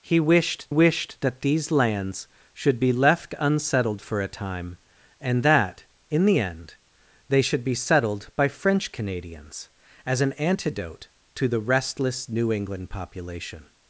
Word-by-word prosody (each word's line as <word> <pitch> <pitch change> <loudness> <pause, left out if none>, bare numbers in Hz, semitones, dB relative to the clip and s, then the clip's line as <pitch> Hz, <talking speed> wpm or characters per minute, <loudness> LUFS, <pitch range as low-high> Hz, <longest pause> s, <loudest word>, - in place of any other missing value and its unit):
He 165 - +2
wished 165 0 +2
wished 160 +2 +3
that 130 -1 -2
these 150 +3 0
lands 105 -10 0 0.3
should 135 -4 +1
be 130 0 +3
left 145 +7 +3
unsettled 145 -8 +1
for 105 -1 -4
a 100 - -2
time, 90 -3 -8 0.4
and 125 -1 0
that, 145 -12 +4 0.3
in 155 +5 +3
the 205 -1 +5
end, 85 -6 -6 0.5
they 135 0 +5
should 120 -1 0
be 130 -2 0
settled 110 -4 +1
by 140 -1 +3
French 195 +7 0
Canadians 85 -8 -9 0.4
'as 130 +1 0
an 135 -1 +2
antidote 150 - -3 0.3
to 130 - 0
the 120 -2 -1
restless 130 +1 -1
New 115 0 -1
England 100 -3 -5
population.' 90 -2 -11
125 Hz, 145 wpm, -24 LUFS, 100-145 Hz, 0.5 s, the